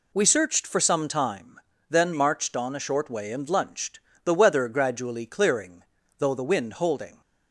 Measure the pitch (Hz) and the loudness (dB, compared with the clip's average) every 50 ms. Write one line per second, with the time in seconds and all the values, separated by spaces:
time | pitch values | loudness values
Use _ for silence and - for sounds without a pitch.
0 | _ _ _ 190 214 - - 302 320 - - - - - - 190 - - 180 160 | _ _ _ 2 4 4 4 4 2 0 -2 -4 -4 -2 -2 0 2 2 2 0
1 | 156 139 - 156 135 117 101 95 82 82 - - _ _ _ _ _ _ 147 165 | 0 -4 -2 -2 -2 -2 -4 -8 -16 -20 -20 -20 _ _ _ _ _ _ 2 2
2 | 170 180 170 147 143 147 156 - - - - 131 120 127 139 143 - - 135 143 | 2 2 0 0 2 0 0 -2 -6 -6 -4 -6 -6 -6 -6 -8 -4 -2 -2 -2
3 | 151 - 120 107 104 104 113 139 143 135 185 190 139 - - - - - - - | -2 -4 -8 -8 -8 -8 -8 -8 -4 -2 -2 -2 -2 -4 -8 -10 -10 -10 -12 -18
4 | _ _ _ _ _ 175 170 165 220 196 151 139 127 117 110 143 135 131 123 120 | _ _ _ _ _ 0 4 6 6 6 6 4 0 0 0 0 0 0 -2 -4
5 | 127 123 120 117 117 - - - 208 180 131 110 95 90 87 87 _ _ _ _ | -8 -8 -6 -8 -10 -10 -2 0 2 2 2 0 -6 -12 -20 -20 _ _ _ _
6 | _ _ _ _ 143 139 135 123 127 139 196 170 123 110 98 - 175 170 147 117 | _ _ _ _ -2 0 0 -2 0 0 0 0 0 -6 -4 -2 -2 0 0 -2
7 | 104 78 71 _ _ _ _ _ _ _ | -6 -14 -16 _ _ _ _ _ _ _